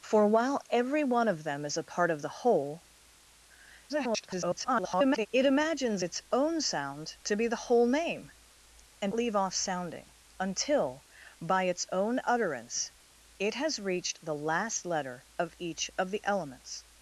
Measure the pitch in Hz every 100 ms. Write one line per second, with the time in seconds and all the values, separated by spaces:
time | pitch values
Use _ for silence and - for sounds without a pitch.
0 | - 214 208 220 254 277 - 240 247 302
1 | 285 240 226 165 156 143 147 165 - -
2 | 175 156 143 - 247 185 139 160 - -
3 | - - - - - - - - - 294
4 | 254 214 - 185 175 180 - 247 - 180
5 | 269 269 208 254 269 269 311 311 254 202
6 | 175 - - 240 302 330 - 160 139 143
7 | 156 - - 208 233 226 - 240 240 277
8 | 339 156 - - - - - - - -
9 | 202 220 240 202 190 - - 180 175 -
10 | - - - - 190 185 - 285 147 135
11 | - - - - 165 190 185 175 - 185
12 | 208 254 - 240 196 127 113 - - -
13 | - - - - 196 220 311 233 196 180
14 | - - 160 151 151 165 220 - 180 160
15 | 135 123 - - 170 - 175 156 - -
16 | 185 208 - 202 147 123 - - - -